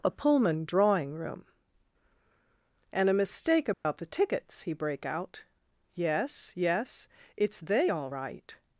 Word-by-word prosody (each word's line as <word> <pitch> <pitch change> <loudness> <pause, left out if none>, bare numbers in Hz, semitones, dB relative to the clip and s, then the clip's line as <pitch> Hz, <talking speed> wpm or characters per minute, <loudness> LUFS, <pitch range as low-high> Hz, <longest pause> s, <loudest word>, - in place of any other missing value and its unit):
A - - +4
Pullman 230 - +3
drawing 180 -4 +3
room" 165 +1 -8 1.5
"And 190 +1 +3
a - - +5
mistake 240 - +2
about 155 -7 -2
the 170 - -7
tickets," 390 - -2
he 165 - -3
brake 150 -2 -4
out. - - -6 0.5
"Yes, 175 - -1
yes, 180 +6 -1 0.3
it's 210 0 0
they 220 - +2
all 135 - -2
right. 135 0 -9
180 Hz, 130 wpm, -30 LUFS, 155-215 Hz, 1.5 s, a